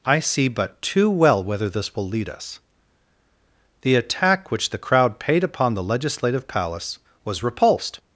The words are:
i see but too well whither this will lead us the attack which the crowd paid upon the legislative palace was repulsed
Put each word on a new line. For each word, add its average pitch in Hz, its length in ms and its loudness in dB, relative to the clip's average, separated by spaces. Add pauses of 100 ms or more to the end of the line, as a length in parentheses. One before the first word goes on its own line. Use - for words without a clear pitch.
i 143 140 4
see 139 300 0
but 107 320 -4
too 202 280 2
well 151 340 4
whither 101 260 -2
this 98 260 -6
will 101 120 -4
lead 104 200 -4
us - 320 -14 (1200)
the 131 140 4
attack 185 560 0
which - 200 -4
the 107 60 -6
crowd 127 400 2
paid 170 260 0
upon 127 300 0
the 98 80 -4
legislative 123 680 -2
palace 85 520 -6 (240)
was 92 180 -6
repulsed - 600 0 (140)